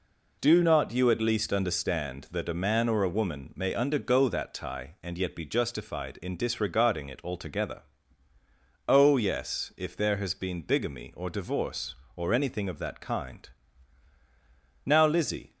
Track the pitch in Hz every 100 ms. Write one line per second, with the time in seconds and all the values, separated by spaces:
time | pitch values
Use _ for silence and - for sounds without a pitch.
0 | _ _ _ _ 143 175 170 156 107 120
1 | 123 113 113 110 - 101 92 - - 85
2 | 71 65 - 87 85 85 95 113 120 110
3 | 95 92 98 71 67 - 95 - 135 143
4 | 104 127 131 82 - - 71 65 65 -
5 | 87 87 90 - 76 117 117 - - 73
6 | 67 - 90 87 117 - 101 104 120 82
7 | 69 65 87 90 80 98 98 60 _ _
8 | _ _ _ _ _ _ _ _ - 139
9 | 143 135 104 67 65 - - - 90 -
10 | 104 101 95 - 92 87 78 139 95 65
11 | 62 - 90 98 92 139 73 - - -
12 | - - 87 120 139 - 98 78 78 -
13 | - 113 65 60 - - _ _ - _
14 | _ _ _ _ _ _ _ _ - 151
15 | 156 165 156 73 - _